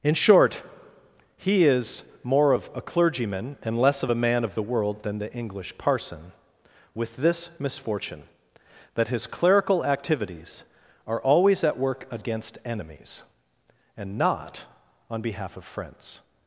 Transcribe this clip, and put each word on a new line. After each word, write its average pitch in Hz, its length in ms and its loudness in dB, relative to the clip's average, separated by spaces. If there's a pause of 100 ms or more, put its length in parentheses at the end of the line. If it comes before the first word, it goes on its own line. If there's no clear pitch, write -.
In 151 120 4
short 170 480 6 (720)
he 190 280 2
is 127 380 2 (200)
more 139 300 4
of 117 220 0
a 127 80 -8
clergyman 127 800 -2
and 113 160 -2
less 135 260 2
of 123 80 0
a 117 60 2
man 120 280 0
of 104 120 -6
the 110 60 -2
world 104 420 -2
than 104 160 -4
the 107 140 -6
English 101 440 -10
parson, 87 540 -2 (640)
with 113 200 -6
this 165 440 0
misfortune, 104 640 -6 (720)
that 113 120 0
his 117 200 -4
clerical 185 580 2
activities 110 760 -4 (420)
are 113 160 -2
always 180 420 4
at 151 140 0
work 131 320 -4
against 110 560 -6
enemies 85 560 -10 (760)
and 101 220 -8
not 135 460 -4 (460)
on 113 120 -6
behalf 104 340 -6
of 90 80 -14
friends. - 580 -12 (240)